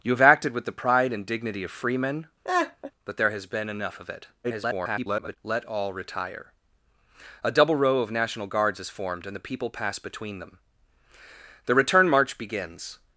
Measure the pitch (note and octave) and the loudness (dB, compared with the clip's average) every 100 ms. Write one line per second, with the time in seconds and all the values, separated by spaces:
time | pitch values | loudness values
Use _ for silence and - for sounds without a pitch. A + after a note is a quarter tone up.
0 | - B2 C3+ D3+ D3+ A#2+ - - B2+ B2+ | 0 8 8 8 4 -4 -6 -2 2 4
1 | C3 A2 G2 A2+ A#2 G2+ F2+ - A#2+ B2+ | 2 -2 -4 -4 -4 -4 -8 -4 -2 -2
2 | C3 D3+ D#3+ _ - F4+ D#4 _ C#4+ _ | -2 -4 -10 _ -2 0 0 _ -18 _
3 | - - G#2+ G#2 F#2+ A2 G#2+ G#2 G2 - | -12 0 0 0 -6 -6 -4 -4 -6 -8
4 | - - - _ A#2+ A2 A2+ G2 F#2 G#2 | -14 -14 -16 _ -6 -4 -4 -2 -2 -4
5 | G2 G#2 G#2 - G#2+ A#2 - A2 G2 F#2 | -2 -4 -4 -12 -4 -4 -4 -4 -4 -6
6 | F2+ G2 F#2 - - _ _ _ _ _ | -8 -8 -8 -10 -18 _ _ _ _ _
7 | _ _ - - A#2 A#2 D#3 D3+ C3+ C3 | _ _ -20 -6 0 4 6 6 4 4
8 | G#2+ A2+ A2+ A#2 G2+ G#2+ G#2+ F#2+ F#2 - | 0 0 -2 -4 -4 2 0 0 -12 -8
9 | F#2 F2 G2 G2 - B2+ A#2+ - G#2 - | -6 -6 -8 -10 -8 -6 -6 -4 -6 -6
10 | F2 - G#2+ G2 D#2+ F#2 _ _ _ _ | -12 -10 -10 -10 -14 -18 _ _ _ _
11 | _ - - - - - - B2+ C3 F#3 | _ -20 -20 -20 -20 -10 2 4 6 6
12 | F#3 C#3 C3 - G#2+ G#2+ E2+ E2+ - - | 6 4 4 -4 -8 -6 -6 -12 -16 -18
13 | _ | _